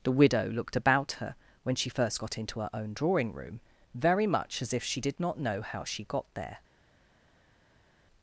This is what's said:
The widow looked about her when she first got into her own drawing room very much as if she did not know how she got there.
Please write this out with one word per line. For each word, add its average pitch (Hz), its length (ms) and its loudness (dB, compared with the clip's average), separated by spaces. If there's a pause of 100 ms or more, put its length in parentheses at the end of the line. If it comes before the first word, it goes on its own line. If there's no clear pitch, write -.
The 127 80 2
widow 127 380 6
looked 110 260 -6
about 135 440 2
her 104 160 -6 (260)
when 131 140 0
she - 140 -2
first - 340 0
got - 180 -6
into 113 220 -6
her 107 140 -2
own 110 200 -6
drawing 139 400 0
room 69 280 -10 (340)
very 180 320 4
much - 340 0
as 127 100 -4
if 123 120 0
she - 180 -4
did 139 180 -2
not 175 220 -2
know 107 220 -2
how - 240 -6
she - 180 -8
got - 300 -4
there. 85 240 -8 (1600)